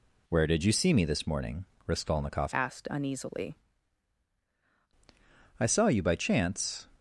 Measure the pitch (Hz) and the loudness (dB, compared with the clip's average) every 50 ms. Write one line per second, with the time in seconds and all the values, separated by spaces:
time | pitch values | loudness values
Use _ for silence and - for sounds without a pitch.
0 | _ _ _ _ _ _ 85 82 80 76 82 80 78 104 107 - - 185 165 113 | _ _ _ _ _ _ 2 2 4 4 4 4 4 2 2 4 2 4 4 4
1 | 85 71 73 - - - 76 69 64 57 62 87 95 _ _ _ _ - 82 - | 4 2 0 -2 -2 -4 -4 -4 -4 -4 -6 -8 -10 _ _ _ _ -4 -4 -4
2 | - - 80 76 71 71 - 76 71 69 - 135 131 131 - - _ - - 147 | -2 -2 -2 -2 -2 -4 -4 -4 -4 -2 -2 -2 -2 -2 -6 -12 _ -8 -6 -4
3 | 143 139 135 127 - - - - 95 - - _ _ _ _ _ _ _ _ _ | -4 -4 -6 -8 -10 -10 -8 -8 -8 -8 -10 _ _ _ _ _ _ _ _ _
4 | _ _ _ _ _ _ _ _ _ _ _ _ _ _ _ _ _ _ _ _ | _ _ _ _ _ _ _ _ _ _ _ _ _ _ _ _ _ _ _ _
5 | _ - _ _ _ _ _ _ - _ _ - 120 113 - - 220 220 135 101 | _ -20 _ _ _ _ _ _ -20 _ _ -2 -2 0 2 2 4 4 4 4
6 | 80 87 85 - - - 208 127 87 85 104 - - - - - - - _ _ | 2 2 0 0 0 0 2 2 2 0 -2 -2 -4 -4 -4 -10 -16 -20 _ _